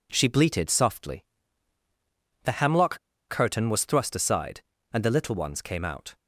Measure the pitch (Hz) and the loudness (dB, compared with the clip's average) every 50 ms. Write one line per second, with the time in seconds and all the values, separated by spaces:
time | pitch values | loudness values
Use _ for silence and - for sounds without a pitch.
0 | _ _ - - - 123 120 135 156 160 - 95 82 - - - 131 110 - - | _ _ 0 0 0 2 4 4 2 4 2 -2 -2 0 2 2 2 0 0 -4
1 | - 73 67 - _ _ _ _ _ _ _ _ _ _ _ _ _ _ _ _ | -10 -10 -10 -12 _ _ _ _ _ _ _ _ _ _ _ _ _ _ _ _
2 | _ _ _ _ _ _ _ _ _ - 120 - 143 143 160 175 180 165 - - | _ _ _ _ _ _ _ _ _ -4 0 2 0 2 4 4 4 2 0 -10
3 | _ _ _ _ _ _ - - 127 110 - 113 113 113 107 104 - - - 143 | _ _ _ _ _ _ 0 0 0 2 2 0 0 0 0 0 0 2 2 0
4 | - - - 92 - - 110 85 76 60 - - _ _ _ _ _ _ - 117 | 0 0 -4 -4 0 0 0 0 -2 -6 -12 -16 _ _ _ _ _ _ -4 0
5 | 104 117 117 156 - - 113 90 78 73 73 - - - 95 85 87 85 73 - | 0 2 2 2 0 0 -4 -4 -4 -4 -6 -10 -8 -6 -6 -4 -4 -6 -6 -8
6 | _ - - _ _ | _ -18 -20 _ _